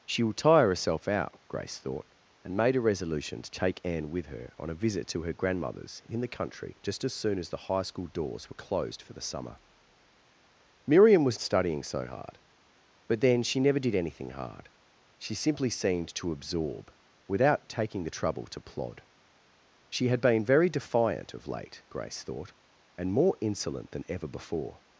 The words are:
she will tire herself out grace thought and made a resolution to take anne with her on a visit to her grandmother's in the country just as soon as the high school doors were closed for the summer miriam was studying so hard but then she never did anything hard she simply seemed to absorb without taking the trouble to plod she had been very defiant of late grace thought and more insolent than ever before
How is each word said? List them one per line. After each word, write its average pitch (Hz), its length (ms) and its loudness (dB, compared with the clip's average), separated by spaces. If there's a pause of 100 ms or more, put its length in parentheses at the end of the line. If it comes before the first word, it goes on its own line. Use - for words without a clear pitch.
she - 180 0
will 110 100 2
tire 151 340 8
herself 87 400 0
out 101 400 -2
grace - 320 -8
thought - 340 -8 (300)
and 92 140 -4
made 120 180 4
a 131 60 2
resolution 87 600 -2
to - 100 -14
take - 320 -2
anne 82 260 -2
with 82 180 -4
her 62 300 -12
on 78 120 -8
a 82 60 -6
visit 95 320 -2
to - 160 -6
her 85 100 -4
grandmother's 73 760 -4
in 113 140 -4
the 123 60 -4
country - 540 -8
just - 220 -6
as 131 100 -2
soon 101 260 -2
as 85 100 -8
the - 160 -8
high 95 180 0
school 90 240 -8
doors 71 420 -6
were - 60 -14
closed 73 460 -4
for - 120 -20
the - 80 -14
summer 64 360 -8 (1300)
miriam 185 360 10
was 123 160 2
studying 85 440 0
so 64 220 -6
hard 60 340 -14 (680)
but 113 120 0
then 123 240 6
she 131 160 0
never 139 180 4
did 127 160 2
anything 78 380 -2
hard 60 380 -12 (460)
she - 200 -8
simply 139 340 0
seemed 87 460 0
to 87 160 -2
absorb 73 600 -4 (360)
without 123 420 2
taking 107 320 -4
the 78 80 -4
trouble 71 360 -4
to - 140 -14
plod - 440 -10 (840)
she - 180 -2
had 120 120 2
been 113 240 6
very 151 260 6
defiant 113 640 0
of 58 140 -12
late - 420 -8
grace - 360 -10
thought - 280 -10 (460)
and 92 140 -2
more 156 280 2
insolent 85 520 -4
than 71 160 -8
ever 87 180 -6
before 71 540 -6 (200)